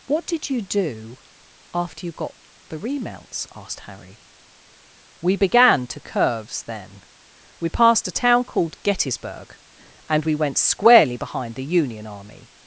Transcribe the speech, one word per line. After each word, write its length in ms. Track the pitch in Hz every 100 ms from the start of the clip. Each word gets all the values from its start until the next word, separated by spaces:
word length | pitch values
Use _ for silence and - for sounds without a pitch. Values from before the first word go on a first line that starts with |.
"What 200 | - 302
did 240 | - 320 -
you 120 | 254
do 580 | 196 208 175 110 110 131 - - - - -
after 320 | 175 175 -
you 60 | 175
got 240 | - 160 - - - -
the 100 | 156
remounts?" 680 | 214 285 160 98 - - -
asked 260 | - 95 -
Harry. 380 | - 98 92 101 - - - - - - - - - -
"We 140 | 175 196
began 520 | 190 240 247 151 123
to 120 | -
curves 640 | - 214 156 113 107 -
then. 400 | - 110 95 98 - - - - - -
We 100 | 165
passed 380 | - 233 226 -
a 40 |
town 340 | - 240 240 247
called 360 | 208 165 -
Gettysburg, 720 | - 190 143 - 104 92 90 - - - - - -
and 180 | 156
we 120 | 160 151
went 220 | 151 143
squarely 600 | - - 214 240 139 123
behind 380 | 131 143 120 117
the 80 |
Union 420 | 135 175 139 110 107
army. 440 | 104 101 101 110 -